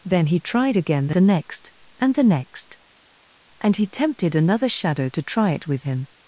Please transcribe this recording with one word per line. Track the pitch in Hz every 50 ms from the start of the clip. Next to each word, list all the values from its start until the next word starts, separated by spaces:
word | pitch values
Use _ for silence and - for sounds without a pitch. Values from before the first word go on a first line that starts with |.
| _
Then | 185 185 175 165
he | 147 175 165
tried | - - - 240 262 269 240
again | 196 156 - 151 139 139
the | 147
the | 156 180
next, | 190 202 202 160 - - - - - - _ _ - - - -
and | 262 269 254
the | 294 269
next; | 220 175 135 123 _ - - - _ - _ _ _ _ _ _ _ _ _ _ _ _ _ _ _ - -
and | - 214 202
he | - 214
tempted | 190 - - 285 311 269 - 185 165 151
another | 156 160 170 202 226 262
Shadow | 240 - - - 175 147 143 135 131
to | - 160
try | 143 - - 226 214 185
it | 147 - -
with | 151 139 131 -
him. | 139 131 127 135 - _ _ _